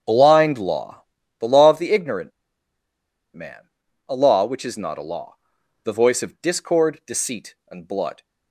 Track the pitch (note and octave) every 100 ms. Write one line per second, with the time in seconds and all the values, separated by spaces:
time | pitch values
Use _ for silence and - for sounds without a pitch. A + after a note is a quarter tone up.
0 | - A2+ C#3+ D#3 D#3 B2+ F#2 D2 G1+ -
1 | _ _ _ _ A#2 C3+ D3+ D3+ F3 G#3
2 | D#3 G2 D#2+ _ _ _ _ _ _ _
3 | _ _ _ - D#2+ A#1 _ _ _ _
4 | - C3 C#3 G2 A2 C3 C3 A2 E2+ D2
5 | D2+ E2 - _ _ _ _ _ A2+ A2
6 | A#2+ A#2+ G#2 _ E3 F3 - E3+ D#3+ C#3
7 | - A2+ - A2 - _ _ F2+ E2 G2
8 | E2 - _ _ _